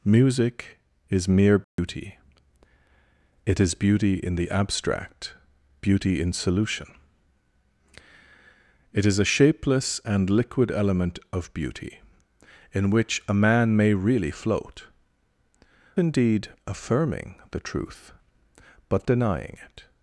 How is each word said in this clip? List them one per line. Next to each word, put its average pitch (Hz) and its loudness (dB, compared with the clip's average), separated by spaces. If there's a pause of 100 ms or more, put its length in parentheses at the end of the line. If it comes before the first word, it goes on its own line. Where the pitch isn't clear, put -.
Music 120 2 (320)
is 92 0
mere 98 6
beauty; - -8 (1300)
it 98 0
is 95 2
beauty 101 2
in 90 -6
the 87 -2
abstract, - -4 (440)
beauty 98 0
in 87 -2
solution. 92 -2 (2000)
It 101 0
is 101 2
a 139 4
shapeless 135 -4
and 101 0
liquid 113 0
element 90 -2 (120)
of - -8
beauty, - -10 (720)
in 98 -2
which 110 0
a 101 0
man 110 4
may 107 4
really 98 0
float, - -6 (1120)
indeed 123 0 (180)
affirming 117 -4 (160)
the - -6
truth, - -10 (760)
but - -2
denying 117 -2
it. - -20 (140)